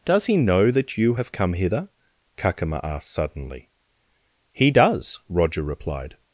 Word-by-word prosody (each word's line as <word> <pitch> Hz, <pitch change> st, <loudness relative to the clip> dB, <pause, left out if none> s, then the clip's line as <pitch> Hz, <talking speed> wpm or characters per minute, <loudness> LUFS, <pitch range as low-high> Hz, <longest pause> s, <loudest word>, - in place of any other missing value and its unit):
"Does 200 Hz, +4 st, +3 dB
he 215 Hz, -4 st, +2 dB
know 100 Hz, -, +4 dB
that 135 Hz, -3 st, -2 dB
you 115 Hz, +2 st, +2 dB
have 125 Hz, 0 st, -5 dB
come 95 Hz, -3 st, -2 dB
hither?" 95 Hz, -, -2 dB, 0.5 s
Cacama 80 Hz, -1 st, -3 dB
asked 75 Hz, -1 st, -5 dB
suddenly. 65 Hz, -2 st, -5 dB, 0.8 s
"He 135 Hz, +2 st, +4 dB
does," 145 Hz, -, +4 dB
Roger 80 Hz, -2 st, 0 dB
replied. 75 Hz, -2 st, -8 dB
90 Hz, 140 wpm, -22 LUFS, -, 0.8 s, know